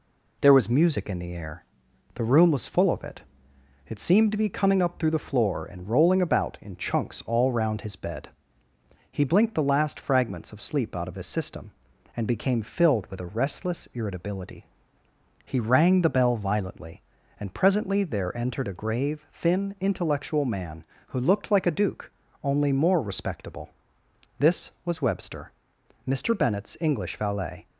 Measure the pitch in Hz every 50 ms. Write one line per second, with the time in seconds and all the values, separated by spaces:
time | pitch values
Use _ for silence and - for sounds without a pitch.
0 | _ _ _ _ _ _ _ _ - 143 139 135 110 107 120 143 170 170 139 -
1 | - - 95 87 87 87 87 85 80 78 76 - _ _ _ _ _ _ _ _
2 | _ _ _ - 117 113 127 156 175 175 151 127 - - - - 190 180 107 -
3 | - 50 - - - _ _ _ _ _ _ - _ _ _ _ _ - 113 -
4 | - - 185 214 220 208 208 202 214 208 - - - 196 196 190 180 175 - -
5 | 156 160 156 151 - - 139 127 113 101 82 80 80 82 85 87 90 95 113 135
6 | 165 175 185 190 180 160 135 104 87 65 - - - 104 90 - - - - 156
7 | 107 - - - - - 117 117 123 131 120 117 110 110 107 104 - 107 - -
8 | - 85 80 71 - - _ _ _ _ _ _ _ _ _ _ _ _ _ _
9 | _ _ _ - 143 131 165 202 226 220 - 160 143 139 139 143 151 151 - -
10 | - - 135 127 123 113 104 85 - - - 107 - - - 143 117 - - 90
11 | 87 92 92 98 87 - - 165 156 - - - - 101 _ _ _ _ _ _
12 | _ - _ - 113 104 120 113 - 135 123 117 107 - - - 170 165 131 107
13 | - - 95 92 92 87 95 110 127 147 - - - 180 170 - - - _ 120
14 | 113 104 92 87 - 104 101 95 92 87 87 95 - _ _ _ _ _ _ _
15 | _ _ _ _ _ _ _ _ _ - - 127 110 110 123 139 165 180 190 185
16 | 170 156 127 131 127 123 123 110 101 98 104 107 95 92 - - 82 82 - -
17 | _ _ _ _ _ _ _ _ 160 147 _ - - 196 190 208 202 185 196 202
18 | 196 156 135 101 92 90 - 117 120 127 - - 127 101 90 - 104 110 110 120
19 | 135 143 156 147 _ _ _ - - 165 175 190 196 196 196 _ 190 196 185 -
20 | 180 160 147 139 - - - 151 143 127 104 95 92 82 80 80 - _ _ _
21 | _ _ - 127 123 147 196 202 - - 208 190 - 180 151 190 208 151 - -
22 | - - _ _ _ _ _ _ - 139 139 143 147 143 135 135 151 180 190 160
23 | 110 101 - - - 98 92 - - 87 76 71 76 - _ _ _ _ _ _
24 | _ _ _ _ _ _ _ _ 135 165 180 - - - _ _ _ 175 165 -
25 | 139 110 95 - - - - 76 73 - _ _ _ _ _ _ _ _ _ _
26 | _ 131 139 - - - 233 185 151 120 104 101 - - - - 160 156 143 110
27 | 92 - - - 110 104 101 101 90 82 80 87 - _ _